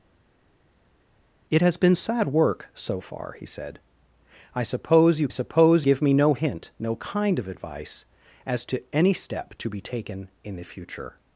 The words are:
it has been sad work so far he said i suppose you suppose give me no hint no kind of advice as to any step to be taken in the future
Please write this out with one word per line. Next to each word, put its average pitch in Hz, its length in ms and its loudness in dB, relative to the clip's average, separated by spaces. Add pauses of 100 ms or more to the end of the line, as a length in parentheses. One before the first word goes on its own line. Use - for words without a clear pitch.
(1500)
it 156 120 4
has 175 160 2
been 180 160 4
sad 226 340 2
work 135 480 0
so 92 260 -4
far - 380 -12
he 104 80 -10
said - 320 -8 (720)
i 123 120 -2
suppose 160 560 4
you 135 100 2
suppose 160 560 4
give 135 180 4
me 143 140 4
no 143 200 4
hint 127 440 -4
no 113 160 -2
kind 202 460 -2
of 92 80 -8
advice 78 580 -10 (400)
as 123 200 -2
to - 180 -4 (100)
any 180 200 4
step - 440 -6
to - 100 -8
be 101 120 -6
taken 98 500 -8 (140)
in 104 100 -8
the 87 100 -10
future 71 540 -14 (180)